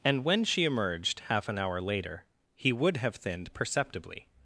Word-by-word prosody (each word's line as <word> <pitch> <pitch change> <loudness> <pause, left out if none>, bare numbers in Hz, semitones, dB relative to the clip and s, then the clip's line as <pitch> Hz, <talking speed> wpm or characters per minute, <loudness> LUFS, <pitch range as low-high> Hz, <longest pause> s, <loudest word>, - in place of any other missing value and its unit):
And 140 -2 +3
when 190 +9 +4
she 190 -4 +3
emerged 100 - 0
half 105 -3 -1
an 110 - -3
hour 95 -2 -2
later 95 -1 -4 0.3
he 130 - +3
would 160 +10 +2
have 120 -5 -2
thinned 90 -2 -7
perceptibly. - - -3
110 Hz, 175 wpm, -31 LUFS, 95-140 Hz, 0.3 s, when